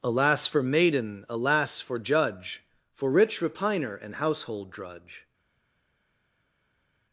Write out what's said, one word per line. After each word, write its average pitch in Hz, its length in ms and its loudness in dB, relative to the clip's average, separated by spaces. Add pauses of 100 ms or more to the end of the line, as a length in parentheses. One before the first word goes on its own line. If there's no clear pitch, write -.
Alas 135 440 2
for 143 160 2
maiden, 127 640 2
alas 135 500 2
for 123 200 -4
judge, 113 640 -2 (280)
For 135 200 -2
rich 202 280 4
repiner 165 640 -2
and 104 120 -12
household 117 560 -4
drudge! 87 560 -14 (1900)